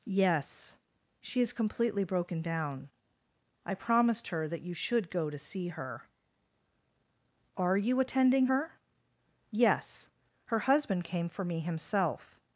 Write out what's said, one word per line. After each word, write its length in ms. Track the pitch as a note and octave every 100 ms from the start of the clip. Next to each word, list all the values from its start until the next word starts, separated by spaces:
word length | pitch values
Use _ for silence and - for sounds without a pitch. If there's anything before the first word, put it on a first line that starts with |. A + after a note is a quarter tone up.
"Yes. 720 | - F#3+ F#3+ D#3+ - - - - _ _ _ _
She 220 | - B3
is 120 | A#3+
completely 500 | - A3 - A#3+ -
broken 380 | F#3 F#3 F3 E3
down. 480 | E3 E3 D3+ C3+ C#3+ _ _ _ _ _ _ _ -
I 80 |
promised 540 | F#3+ - A#3 A#3+ G#3+ -
her 180 | E3 D#3
that 160 | D#3
you 100 | E3+
should 380 | E3+ - A#3+ F3
go 180 | F#3 D#3
to 80 | D3
see 300 | - F#3+ F3
her." 400 | D#3+ C3 A#2+ - _ _ _ _ _ _ _ _ _ _ _ _ _ _
"Are 220 | - F3+ G3
you 220 | G#3 B3+
attending 480 | C4 C4 C4 C4
her?" 360 | C4 C4 D#4+ - _ _ _ _ _ _ _
"Yes; 600 | G#3+ A3+ C3 - - - _ _ _
her 140 | - A3
husband 440 | B3+ D4 - F3+
came 260 | - F3 E3+
for 140 | -
me 160 | F3+ E3
himself." 760 | D#3+ D#3+ - G3+ E3+ A2+ - _ _